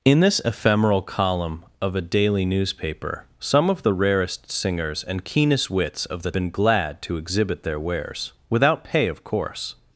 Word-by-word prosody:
In 140 +3 +7
this 195 +3 +5
ephemeral 105 -3 +3
column 85 -5 -2 0.2
of 95 0 -2
a 95 - 0
daily 100 +2 +2
newspaper 95 -4 -3
some 145 - +3
of 195 -2 -1
the - - +4
rarest 95 -1 0
singers 85 -5 -2
and 95 0 -5
keenest 150 +2 +2
wits 95 -1 -2
of 90 -1 -8
the 90 - -3
been 90 -2 -2
glad 100 -6 +2
to 85 - -4
exhibit 90 +4 -2
their 75 -2 -3
wares, 85 +3 -5 0.2
without - - +4
pay - - +1
of - - -6
course. - - -5
95 Hz, 170 wpm, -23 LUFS, 90-105 Hz, 0.2 s, In